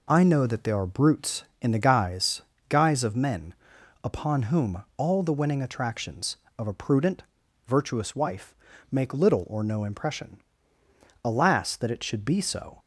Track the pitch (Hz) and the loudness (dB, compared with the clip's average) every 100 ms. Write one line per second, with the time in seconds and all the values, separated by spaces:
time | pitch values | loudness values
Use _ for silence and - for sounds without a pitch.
0 | - 160 185 151 127 110 - 101 95 95 | 4 4 6 4 2 0 0 0 -2 4
1 | 147 147 - - - _ 123 113 135 127 | 4 4 -2 -10 -12 _ -2 2 4 4
2 | 90 92 - - _ _ _ 143 160 139 | 2 -2 -4 -4 _ _ _ 2 4 2
3 | 120 110 139 95 80 - _ - - _ | -2 -2 -2 -4 -10 -18 _ -20 -20 _
4 | - - 151 143 110 170 113 90 - - | -10 -6 -2 0 2 0 0 -4 -10 -4
5 | 156 190 165 143 147 143 127 - 123 - | 0 0 0 0 0 -2 -4 -4 -4 -4
6 | - 82 - - _ - 107 98 - 139 | -12 -8 -10 -10 _ -8 -6 -6 2 2
7 | 175 185 - _ _ _ - 135 143 120 | 2 -2 -12 _ _ _ 0 0 0 -6
8 | 101 135 151 - - _ _ - _ 135 | -6 -4 -4 -4 -16 _ _ -20 _ -2
9 | 131 135 202 110 85 107 107 107 104 104 | -2 2 2 2 -2 -4 -2 -2 -4 -4
10 | 156 - - 95 _ _ _ _ _ _ | -6 -6 -14 -20 _ _ _ _ _ _
11 | _ _ 117 113 180 127 - - 113 117 | _ _ -4 2 4 2 -2 -6 -4 -4
12 | - 110 104 190 185 - - - | -6 -4 -2 -2 -2 -8 -10 -18